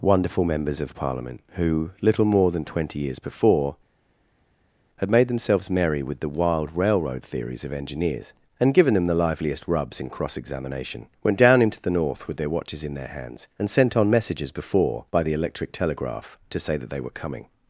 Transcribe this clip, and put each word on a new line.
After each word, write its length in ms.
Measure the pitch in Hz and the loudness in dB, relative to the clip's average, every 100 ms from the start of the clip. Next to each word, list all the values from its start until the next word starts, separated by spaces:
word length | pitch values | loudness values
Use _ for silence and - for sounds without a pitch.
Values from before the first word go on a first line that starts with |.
Wonderful 440 | 95 95 87 - | 4 4 2 0
Members 360 | 85 78 73 71 | 0 0 -2 -4
of 140 | 71 | -6
Parliament, 460 | - 69 64 62 62 _ | -4 -6 -6 -8 -14 _
who, 400 | - 85 80 80 - | -2 0 0 -2 0
little 240 | 107 107 | 0 2
more 260 | 104 101 92 | 2 4 2
than 140 | 85 | 0
twenty 320 | 73 85 76 73 | -4 -4 -4 -4
years 220 | 71 64 | -6 -6
before, 560 | - - 113 82 71 - _ _ _ _ _ _ _ _ _ _ _ _ | -12 2 4 4 0 -6 _ _ _ _ _ _ _ _ _ _ _ _
had 120 | 98 | 2
made 160 | 113 123 | 4 4
themselves 420 | 120 - 98 92 | 0 2 0 2
merry 340 | 92 85 73 | 0 2 0
with 180 | 65 69 | -4 -6
the 80 | 76 | -6
wild 420 | 73 85 82 76 | 0 0 0 -2
railroad 500 | 82 98 101 76 64 | 0 2 2 0 -6
theories 420 | - 67 58 62 | -8 -6 -6 -8
of 80 | 69 | -8
engineers, 600 | 71 69 73 85 64 - _ _ _ | -8 -8 -2 -2 -4 -10 _ _ _
and 140 | 127 | 4
given 180 | 135 151 | 6 4
them 140 | 101 87 | 4 2
the 80 | |
liveliest 520 | 85 82 80 78 69 - | 2 0 0 -4 -4 -2
rubs 320 | 82 64 - | -2 -2 -8
in 100 | 65 | -10
cross 280 | - 73 78 | -6 -6 -6
examination, 720 | 69 67 67 67 65 - - _ | -8 -8 -6 -8 -8 -12 -16 _
went 160 | 104 101 | -2 6
down 240 | 123 127 | 8 8
into 200 | 113 - | 4 2
the 100 | 92 | -2
north 380 | 90 76 - - | 0 0 -4 -8
with 80 | 73 | -6
their 120 | 76 | -4
watches 360 | 82 - 73 | -4 -6 -8
in 100 | 76 | -8
their 140 | 71 65 | -8 -10
hands, 400 | 67 62 58 - _ | -10 -12 -14 -20 _
and 100 | 104 | 0
sent 280 | - 127 117 | 4 4 4
on 120 | 104 | 4
messages 440 | 113 - 76 69 | 2 0 -6 -6
before 520 | - - 98 76 57 - | -8 0 2 2 -2 -2
by 100 | 87 | 0
the 120 | 80 | 0
electric 400 | 76 82 - - | -2 -2 -4 -8
telegraph, 680 | - 85 - 64 53 - - _ | -4 -4 -2 -6 -8 -14 -20 _
to 120 | 82 | -6
say 160 | - 76 | -4 -4
that 140 | 62 | -4
they 100 | 69 | -8
were 100 | 62 | -8
coming. 360 | - 78 62 - _ | -10 -10 -10 -14 _